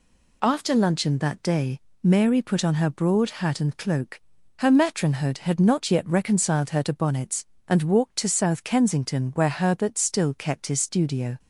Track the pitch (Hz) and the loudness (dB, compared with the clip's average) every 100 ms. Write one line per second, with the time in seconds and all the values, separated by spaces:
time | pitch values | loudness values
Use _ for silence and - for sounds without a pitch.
0 | _ _ _ _ 226 294 - 254 190 160 | _ _ _ _ 0 0 0 2 2 0
1 | 156 139 147 - - 165 135 131 - _ | -2 -2 -2 -4 -2 -2 -2 -6 -14 _
2 | 180 190 220 247 - 185 170 156 160 - | 2 4 4 0 0 -2 0 0 0 0
3 | 170 202 226 - 175 143 151 - 202 147 | 0 0 0 -2 -4 -2 -4 -4 -4 -2
4 | 127 - - - - - 262 269 320 - | -4 -12 -20 -20 -20 -4 4 4 2 0
5 | 160 135 143 135 175 170 185 285 - 170 | -2 0 -2 -2 -4 2 4 2 0 -2
6 | 151 180 196 196 - 151 147 151 143 151 | 2 -2 2 0 2 0 0 -2 -2 -2
7 | 156 135 127 - - - - 180 156 208 | -2 -2 -4 -8 -10 -20 0 0 2 0
8 | 254 - 202 - 180 165 - 247 233 151 | 0 -4 -4 0 0 0 -2 0 2 0
9 | 131 139 127 151 156 139 180 180 208 - | -2 -2 -2 0 0 2 0 0 -2 -2
10 | - - 156 139 - 135 - 143 - 185 | -4 0 -2 -2 -6 -6 -4 -4 -2 0
11 | 156 135 123 127 | 0 -2 -4 -6